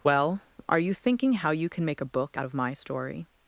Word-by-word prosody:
"Well, 145 +6 +4 0.3
are 170 - +5
you 180 +4 +2
thinking 250 +5 +3
how 180 -9 +2
you 160 +2 0
can 170 -1 -2
make 150 -3 -2
a - - -1
book 130 +1 -2
out 135 0 -2
of 130 - -8
my 125 -1 0
story?" 130 - -7
150 Hz, 240 wpm, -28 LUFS, 135-175 Hz, 0.3 s, are